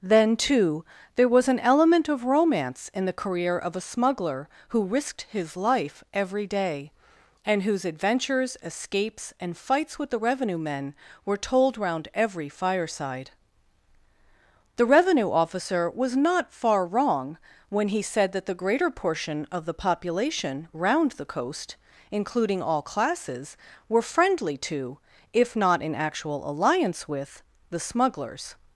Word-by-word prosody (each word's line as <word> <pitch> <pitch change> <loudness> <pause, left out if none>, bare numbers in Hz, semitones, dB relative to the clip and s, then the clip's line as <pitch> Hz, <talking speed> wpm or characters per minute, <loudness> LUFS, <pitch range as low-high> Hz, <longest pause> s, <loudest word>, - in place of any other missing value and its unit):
Then, 220 +3 +6
too, 195 - +3 0.3
there 250 0 +6
was 250 +1 +6
an 260 -2 +3
element 310 +6 +6
of 275 -5 -1
romance 270 - +2
in 190 -2 -2
the 185 - -1
career 175 -2 -2
of 175 +1 -6
a 185 - -6
smuggler 180 - -1 0.2
who 230 -2 +1
risked 265 +10 -3
his 180 -6 -6
life 215 - 0
every 200 +1 -2
day, 175 -8 -3 0.5
and 210 -1 +3
whose 200 -2 -1
adventures, 250 - 0
escapes, 200 +6 -5
and 175 -1 -7
fights 275 - -1
with 290 -2 -5
the 240 - -1
revenue 235 -4 -1
men 140 -3 -6 0.3
were 200 0 -1
told 260 +3 +3
round 170 -6 -3
every 190 -10 -1
fireside. 160 -7 -4 1.5
The 240 0 +4
revenue 295 - +6
officer 170 +1 0
was 255 +7 -2
not 335 +5 +2
far 210 -6 +2
wrong 170 - 0 0.3
when 205 0 0
he 215 +1 0
said 200 -1 +1
that 190 -1 -5
the 195 - -3
greater 210 - +1
portion 155 - -4
of 175 -3 -6
the 170 - -4
population 175 - -2
round 250 - +2
the - - -11
coast, - - -7 0.3
including 205 -1 -1
all 160 -3 0
classes, 155 - -3 0.3
were 230 +1 +4
friendly 335 - +2
to, 135 -2 -6 0.3
if 240 +1 +3
not 180 -6 +3
in 155 0 -3
actual 150 -1 -4
alliance 190 - +2
with, 140 -2 -8 0.3
the 170 - -5
smugglers. 250 +8 -2
200 Hz, 145 wpm, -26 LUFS, 165-245 Hz, 1.5 s, Then